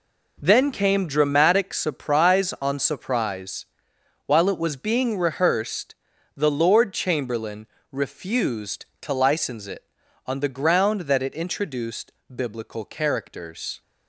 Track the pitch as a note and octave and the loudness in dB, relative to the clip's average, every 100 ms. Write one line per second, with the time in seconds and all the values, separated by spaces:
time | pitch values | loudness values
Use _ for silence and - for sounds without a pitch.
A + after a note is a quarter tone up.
0 | _ _ _ - D3 A3+ C#4 - G3+ G3 | _ _ _ -2 4 6 4 0 2 2
1 | E3+ C#3+ C#3+ C#3+ D#3 F#3 F#3+ - D#3 C#3 | 2 2 2 4 4 4 0 -4 -6 -6
2 | - D3 F3 F#3+ F#3 G#3 C#3 C#3+ - C#3 | 0 4 4 4 0 -4 -4 -2 -2 -4
3 | - B2 G#2+ F#2+ F#2+ - - _ _ _ | -2 -2 0 -4 -8 -12 -14 _ _ _
4 | _ _ - D3+ F#3 F3 E3 C#3 G#3 A#3 | _ _ 2 4 4 0 -2 -2 -2 0
5 | B3 G3+ F3 - F3+ A#2+ A2+ - - - | 0 0 -2 2 2 2 -4 -10 -12 -20
6 | _ _ _ - D3+ C#3+ E3+ G#3+ A3 - | _ _ _ 0 0 4 4 6 4 -2
7 | F#3 D#3 B2+ A#2 A2 G#2 A2 _ _ C3+ | -2 -2 -2 -4 -4 -10 -14 _ _ -4
8 | C#3 - F3+ A#3+ E3+ A2 G#2 - - _ | -4 -4 -4 0 0 -2 -6 -10 -14 _
9 | - C3 C3 D#3 - A2+ G2+ F2+ _ _ | -6 2 2 2 -4 -8 -10 -12 _ _
10 | _ _ - C3+ C#3 B2+ D3+ F3+ G3+ G#3+ | _ _ -6 -2 -2 0 2 2 2 0
11 | D3 C3+ C3 D3 F3 - F#3+ B2+ A2+ - | 0 0 0 -4 -6 -4 -6 -4 -6 -8
12 | - _ _ B2 A#2+ A2 G#2+ A#2 G#2 - | -14 _ _ -6 -4 -6 -8 -8 -10 -4
13 | D3+ B2 - F#2 E2 E2 - - _ _ | 0 0 -4 -12 -12 -10 -12 -12 _ _